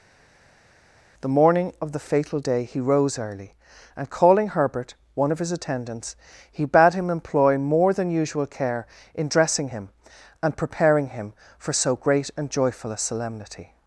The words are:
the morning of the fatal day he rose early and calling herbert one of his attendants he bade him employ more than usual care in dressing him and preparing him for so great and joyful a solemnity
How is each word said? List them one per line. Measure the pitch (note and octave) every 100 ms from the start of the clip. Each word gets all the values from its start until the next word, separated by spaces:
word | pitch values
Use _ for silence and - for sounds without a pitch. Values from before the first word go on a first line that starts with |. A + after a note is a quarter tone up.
| _ _ _ _ _ _ _ _ _ _ _ _
the | C3+
morning | C#3 D#3+ F3 F3+ -
of | D3+
the | C#3+
fatal | - D3 D3 D3+
day | C3+ B2
he | A#2+ C#3
rose | B2 C#3+ C#3+ C3
early | G#2+ G2 G2 _ _ - - -
and | C3+
calling | - F3 G3 G#3+
herbert | F3 C#3 B2 B2 - _
one | - C#3+
of | D#3+
his | E3+
attendants | E3+ - C3 A#2+ A#2 - - - - -
he | - D3
bade | E3 E3+
him | F#3 F3+
employ | E3 - D3+ C#3 C#3
more | C#3 D#3+ F#3
than | F#3+ F3+
usual | E3 D3+ D3+ C#3
care | - C3 A#2+ - - -
in | - D3+
dressing | E3 D#3+ - C3+
him | A2+ G2 _ - - - _
and | D#3+ -
preparing | D3+ - D#3+ D3+ C3+
him | B2 G#2 - - _
for | -
so | C#3+ C3+ B2
great | D3+ C#3+ C3+
and | - C#3+
joyful | C#3+ C3 - A2+
a | G#2+
solemnity | - A2+ A#2 A2+ G2+ - F2 _